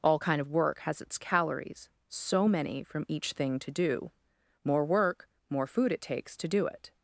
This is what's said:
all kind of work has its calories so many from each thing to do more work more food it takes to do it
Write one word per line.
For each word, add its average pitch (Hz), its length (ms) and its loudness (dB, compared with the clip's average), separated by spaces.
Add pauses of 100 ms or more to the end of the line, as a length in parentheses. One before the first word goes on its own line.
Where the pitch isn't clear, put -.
all 156 160 6
kind 151 240 0
of 143 80 -2
work 147 340 0
has - 200 -4
its - 160 -10
calories - 720 -2 (200)
so - 380 2
many 147 380 2
from - 240 -6
each - 260 -4
thing 135 280 0
to - 100 -10
do 160 400 -2 (540)
more 147 200 2
work 180 440 0 (200)
more 139 180 -2
food 240 260 0
it - 80 -4
takes - 380 -6
to - 100 -4
do 190 180 2
it - 240 -10 (120)